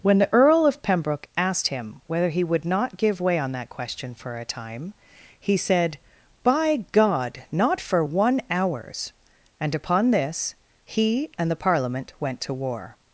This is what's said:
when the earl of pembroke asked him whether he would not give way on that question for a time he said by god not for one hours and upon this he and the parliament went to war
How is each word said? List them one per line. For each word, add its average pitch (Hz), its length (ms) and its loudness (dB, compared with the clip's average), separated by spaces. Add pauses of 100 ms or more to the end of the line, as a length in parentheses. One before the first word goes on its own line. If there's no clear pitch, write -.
when 196 160 4
the 196 160 2
earl 311 320 6
of 285 160 2
pembroke 151 460 -2 (100)
asked 180 300 -2
him 127 400 -8
whether 170 220 0
he 165 140 0
would 165 220 0
not 190 320 -2
give 208 240 0
way 180 160 2
on 135 140 -2
that 127 180 -8
question 123 460 -10
for 120 220 -10
a 117 80 -10
time 120 480 -10 (460)
he 202 180 0
said 175 420 0 (440)
by 294 480 2
god 143 600 2
not 233 280 0
for 170 240 0
one 196 380 0 (100)
hours 175 640 -4 (480)
and 151 140 -2
upon 185 360 2
this 160 460 -2 (300)
he 226 520 0
and 165 120 0
the 165 60 0
parliament 135 640 0
went 131 240 -4
to 139 120 -6
war 120 420 -6 (180)